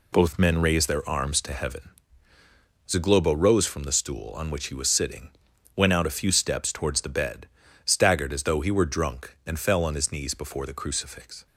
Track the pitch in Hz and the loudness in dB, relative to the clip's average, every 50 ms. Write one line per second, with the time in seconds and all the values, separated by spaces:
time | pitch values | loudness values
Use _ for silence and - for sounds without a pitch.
0 | _ _ - 98 87 85 - - 92 87 82 82 82 80 80 80 - - 73 73 | _ _ 4 4 4 4 4 2 2 4 4 4 2 2 4 2 2 0 -2 -4
1 | - 78 78 71 67 71 73 - - - 67 - - 65 - - - - _ _ | -4 -4 -4 -2 -2 -2 -2 -4 -4 -4 -8 -6 -6 -8 -8 -10 -16 -18 _ _
2 | _ _ - - _ _ _ - - _ _ _ _ _ _ _ _ - - 92 | _ _ -20 -20 _ _ _ -20 -20 _ _ _ _ _ _ _ _ -2 -2 0
3 | 80 95 101 95 80 82 76 76 87 101 117 104 85 - - 71 69 71 71 - | 4 6 6 6 6 4 2 4 6 6 6 6 2 0 -4 -8 -6 -2 -2 -2
4 | - - 67 53 52 55 50 - 80 78 76 71 - - 71 65 67 - - - | -2 -4 -8 -8 -10 -10 -8 -8 -6 -6 -6 -6 -6 -8 -8 -4 -2 0 0 0
5 | 82 67 67 - - - _ _ _ _ _ _ _ _ _ - 98 92 92 87 | 0 -2 -6 -14 -18 -20 _ _ _ _ _ _ _ _ _ 2 4 4 4 2
6 | 82 80 - - - 98 92 - - - 71 64 - - - - 80 76 71 - | 2 0 -2 -2 0 2 2 2 0 0 -4 -2 -4 -6 -6 -2 -4 -2 -2 -2
7 | - 69 65 78 73 60 55 - - _ _ _ _ - - _ _ - - - | -6 -4 -4 -4 -4 -4 -6 -12 -18 _ _ _ _ -20 -20 _ _ -2 2 4
8 | 110 98 90 71 73 67 71 69 - 82 80 76 76 101 101 98 90 76 - 82 | 6 4 4 4 0 -4 -6 -4 -2 0 0 0 0 0 2 2 2 2 2 -2
9 | 80 71 62 64 - - - _ _ 82 82 78 - - 101 87 85 90 78 73 | -2 -2 -4 -8 -16 -20 -20 _ _ -8 -6 -2 0 2 2 2 2 0 0 -2
10 | 69 - - 73 71 65 - - 73 - - 69 67 67 - - - 73 71 - | -2 -2 -4 -6 -6 -6 -8 -8 -10 -8 -8 -8 -8 -8 -10 -8 -8 -6 -6 -6
11 | - - - - - - - - - _ _ | -6 -8 -16 -18 -18 -18 -20 -20 -20 _ _